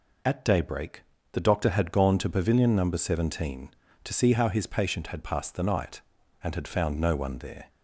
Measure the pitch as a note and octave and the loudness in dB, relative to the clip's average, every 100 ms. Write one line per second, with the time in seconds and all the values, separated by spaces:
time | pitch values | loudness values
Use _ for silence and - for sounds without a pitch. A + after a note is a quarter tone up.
0 | _ _ - D3 - F#2 D#2 C#2+ D2 - | _ _ -4 -2 2 2 2 -6 -8 -12
1 | _ _ _ - F2+ G#2 A2+ F#2+ F2 G2+ | _ _ _ 0 2 4 2 2 0 4
2 | G2 F#2+ G2 F#2+ F2+ A#2+ B2 G#2 F2+ E2+ | 4 4 2 0 2 4 4 4 2 -2
3 | - E2 E2 - D#2 C2 - _ _ _ | -2 0 0 -2 -6 -6 -14 _ _ _
4 | - - B2 A#2 A2+ G#2 - - G2 - | -10 2 2 4 2 0 -2 -2 -2 -4
5 | D#2+ D#2+ - D2 - - F#2 F#2 - - | -6 -10 -4 -6 -4 -4 -2 -2 -4 -16
6 | _ _ _ _ E2+ E2 D2+ F#2+ D#2+ D2 | _ _ _ _ -6 -6 -4 -2 -2 0
7 | E2 D2+ C2+ B1+ B1+ A1+ - _ | 0 0 -4 -6 -10 -14 -16 _